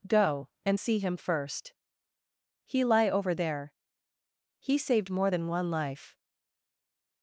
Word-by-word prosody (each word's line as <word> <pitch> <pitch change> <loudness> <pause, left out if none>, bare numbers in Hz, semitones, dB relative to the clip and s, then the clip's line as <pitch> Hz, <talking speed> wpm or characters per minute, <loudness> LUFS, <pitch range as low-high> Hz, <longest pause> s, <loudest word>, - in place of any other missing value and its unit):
Go, 190 -10 +3 0.2
and 195 0 +3
see 220 +1 0
him 185 -3 -1
first. 170 - -3 0.9
He 260 -1 +1
lie 225 -3 +5
over 195 -3 +1
there. 150 -5 -3 0.9
He 280 +1 +1
saved 225 -9 +1
more 190 +1 +2
than 175 -3 -1
one 175 +1 -1
life. 150 -4 -4
185 Hz, 125 wpm, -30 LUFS, 165-215 Hz, 0.9 s, lie